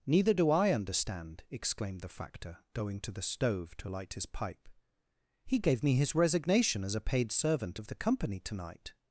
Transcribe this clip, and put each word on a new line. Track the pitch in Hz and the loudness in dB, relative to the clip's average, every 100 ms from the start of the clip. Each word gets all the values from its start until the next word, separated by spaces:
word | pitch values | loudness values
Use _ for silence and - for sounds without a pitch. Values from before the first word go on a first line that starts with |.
| - | 4
"Neither | 170 202 | 4 4
do | 185 160 | 4 4
I | 160 202 | 4 4
understand," | 131 95 92 - 90 82 80 - | 2 0 -2 -2 -6 -8 -14 -12
exclaimed | 135 - - 101 92 | -8 -6 -4 -6 -6
the | 90 | -10
factor, | - 87 - 87 87 _ | -10 -12 -10 -12 -14 _
going | - 104 98 | -6 -4 -4
to | - | -8
the | 95 | -8
stove | - - 127 98 85 - | -8 -2 0 0 -6 -10
to | 101 | -8
light | 95 95 | -8 -8
his | - | -10
pipe. | - - 101 82 - - _ _ _ _ _ _ | -8 -6 -6 -8 -20 -20 _ _ _ _ _ _
"He | - 262 | -2 2
gave | 180 123 | 4 4
me | 143 | 4
his | 131 143 | 4 4
resignation | 156 170 170 160 208 226 101 | 4 4 2 4 4 4 0
as | 95 | -2
a | 107 | 0
paid | - 127 117 | 2 2 0
servant | - 156 151 92 92 | 0 0 0 -2 -6
of | 107 | -10
the | |
company | - 220 262 135 92 | -2 0 2 0 -4
tonight!" | - 101 85 85 - _ _ | -6 -6 -8 -10 -18 _ _